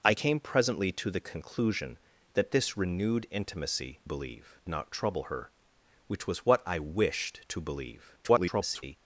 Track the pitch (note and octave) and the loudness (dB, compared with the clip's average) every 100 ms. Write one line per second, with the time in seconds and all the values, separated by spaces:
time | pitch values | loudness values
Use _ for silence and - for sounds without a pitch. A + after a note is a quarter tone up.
0 | G#2+ G#2+ D3 D3+ - C3+ A#2 F2+ G2 - | 4 4 2 0 2 4 4 2 0 0
1 | G#2 F2+ - E2 - - A2+ G2+ C2 B1 | -4 -4 -6 -10 -8 0 0 0 -6 -12
2 | _ _ _ - - C3+ - - F2+ F2+ | _ _ _ -2 2 0 0 -2 0 0
3 | G#2+ A#2 A2+ G2+ G2 - C#2+ - C2 C#2 | 2 0 -2 -6 -6 -6 -4 -4 -6 -12
4 | - C#2+ C2 A1+ - - - D2+ - - | -8 -6 -6 -10 -18 -14 -6 -6 -6 -4
5 | G#2+ E2+ C2+ C2 - _ _ _ _ _ | -2 -2 -6 -8 -8 _ _ _ _ _
6 | _ G#2 - F2 - B2 F2+ F2 D2+ F2 | _ -6 -4 0 4 4 4 -4 -2 2
7 | G#2 - - - - F2 D#2 C#2+ B1 A1+ | 2 2 -8 -10 -8 -6 -6 -6 -8 -14
8 | - - - A#2 F2+ G#2+ - - C#2 - | -20 -10 4 6 6 0 -2 -6 -10 -14